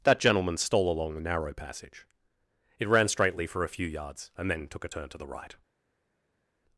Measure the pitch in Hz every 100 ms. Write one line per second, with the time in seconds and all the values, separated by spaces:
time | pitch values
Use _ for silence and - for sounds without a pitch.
0 | - 135 123 104 90 82 - 107 90 80
1 | 80 78 82 85 76 71 69 - - -
2 | _ _ _ _ _ _ _ _ 104 113
3 | 107 - 95 85 82 92 82 - 87 76
4 | 73 71 - - 95 80 73 - 85 -
5 | 71 - 69 65 - - _ _ _ _
6 | _ _ _ _ _ _ _